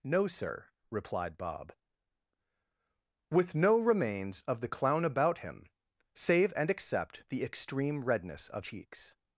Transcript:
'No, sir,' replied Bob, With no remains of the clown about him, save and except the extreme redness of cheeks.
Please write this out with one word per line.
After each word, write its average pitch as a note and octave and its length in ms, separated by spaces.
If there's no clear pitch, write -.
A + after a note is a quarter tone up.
'No, F3 220
sir,' - 440
replied F2+ 480
Bob, D#2+ 360
With F3 240
no G3 260
remains A2 680
of B2 120
the A#2+ 80
clown D3 380
about D3+ 340
him, C#2+ 300
save F3+ 400
and D#3 160
except - 580
the B2+ 140
extreme C#3 600
redness F2+ 460
of - 160
cheeks. - 560